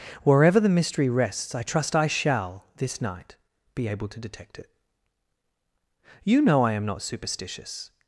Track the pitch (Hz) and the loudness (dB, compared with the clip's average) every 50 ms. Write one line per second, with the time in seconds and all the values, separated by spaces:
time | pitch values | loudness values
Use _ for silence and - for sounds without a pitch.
0 | - - - - - 143 139 139 151 175 185 226 214 202 180 175 160 - - - | -18 -18 -20 0 4 4 6 8 8 8 6 6 4 4 2 2 0 0 0 0
1 | 143 127 120 127 120 104 - - - - - 123 113 - - 160 143 - - 160 | 0 2 2 2 0 0 -2 -8 -10 -8 -8 -8 -8 -2 -2 -2 -2 0 0 0
2 | 156 147 - - - 151 131 110 95 90 90 95 _ _ _ - 131 127 - - | 0 0 -2 -2 0 0 0 0 -2 -6 -10 -16 _ _ _ -8 -6 -6 -6 -6
3 | 127 101 90 92 - - - _ _ _ _ _ _ _ _ - 120 107 104 98 | -6 -6 -6 -10 -16 -20 -20 _ _ _ _ _ _ _ _ -6 -6 -6 -6 -6
4 | 107 101 - 120 113 110 - - 101 _ - - - _ _ _ _ _ _ _ | -8 -12 -12 -12 -14 -14 -14 -16 -20 _ -18 -18 -18 _ _ _ _ _ _ _
5 | _ _ _ _ _ _ _ _ _ _ _ _ _ _ _ _ _ _ _ _ | _ _ _ _ _ _ _ _ _ _ _ _ _ _ _ _ _ _ _ _
6 | _ - - - _ 196 233 285 302 226 151 135 123 113 107 107 104 107 98 - | _ -20 -20 -8 _ 2 2 4 6 6 4 4 4 2 0 -2 -2 -4 -6 -6
7 | - - 123 110 - - - - 95 90 - - - - - - - - _ _ | -8 -10 -10 -8 -8 -10 -10 -10 -10 -12 -14 -14 -14 -14 -14 -16 -16 -18 _ _
8 | _ | _